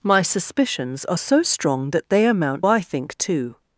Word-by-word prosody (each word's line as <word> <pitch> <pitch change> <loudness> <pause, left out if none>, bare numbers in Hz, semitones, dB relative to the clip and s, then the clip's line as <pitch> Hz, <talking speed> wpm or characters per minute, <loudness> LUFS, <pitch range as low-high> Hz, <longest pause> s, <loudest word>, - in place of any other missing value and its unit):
"My 195 -2 +5
suspicions 170 - -2
are 180 - -2
so 280 - +2
strong 140 - 0
that 165 +1 -3
they 205 +3 +4
amount 165 - 0
I 220 +1 +4
think, 145 -5 -8
too. 130 - -3
175 Hz, 175 wpm, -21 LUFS, 135-205 Hz, -, My